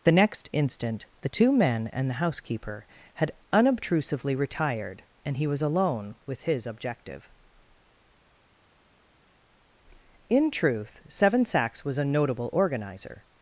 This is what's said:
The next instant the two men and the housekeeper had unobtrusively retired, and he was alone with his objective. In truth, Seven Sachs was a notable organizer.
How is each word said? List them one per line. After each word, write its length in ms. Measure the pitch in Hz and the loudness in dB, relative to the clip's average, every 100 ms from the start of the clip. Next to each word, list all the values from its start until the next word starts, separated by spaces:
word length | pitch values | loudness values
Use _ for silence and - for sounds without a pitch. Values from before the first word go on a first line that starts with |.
The 80 | - | 6
next 380 | 170 214 - - | 6 4 2 -2
instant 540 | 151 143 - 117 - - _ | 0 0 0 -4 -6 -10 _
the 80 | 139 | -8
two 220 | - 240 | 2 4
men 380 | 277 156 113 113 | 6 4 2 -4
and 160 | - 131 | -4 -4
the 60 | |
housekeeper 720 | 123 175 - - 113 - 107 - - - | -2 -2 -2 -4 -8 -6 -12 -16 -20 -20
had 160 | - 147 - _ | -4 -4 -4 _
unobtrusively 800 | 202 247 240 - 165 - 139 143 | 4 4 2 0 0 0 -4 -2
retired, 680 | 135 139 - 151 113 95 95 _ _ | -2 -4 -2 -2 -2 -8 -12 _ _
and 120 | 147 131 | -8 -4
he 80 | |
was 160 | 151 143 | -2 -2
alone 540 | 151 170 190 120 101 - | 0 0 0 -2 -8 -12
with 180 | - 127 | -12 -8
his 220 | - 139 | -4 -4
objective. 640 | 117 110 127 117 - 69 - _ _ _ _ _ _ _ _ _ _ _ _ _ _ _ _ _ _ _ _ _ _ _ _ _ - - _ _ _ | -4 -8 -10 -10 -14 -16 -18 _ _ _ _ _ _ _ _ _ _ _ _ _ _ _ _ _ _ _ _ _ _ _ _ _ -20 -20 _ _ _
In 220 | 254 311 | 2 2
truth, 500 | - 156 113 107 - - | 2 0 0 -6 -16 -2
Seven 380 | - 196 240 | 2 4 4
Sachs 380 | 240 147 117 - | 2 0 0 -4
was 140 | 143 135 | -4 -2
a 80 | 143 | 0
notable 440 | 147 143 120 120 | 2 0 -2 -2
organizer. 720 | 165 190 127 101 95 - - _ _ | 0 0 -2 -6 -8 -8 -12 _ _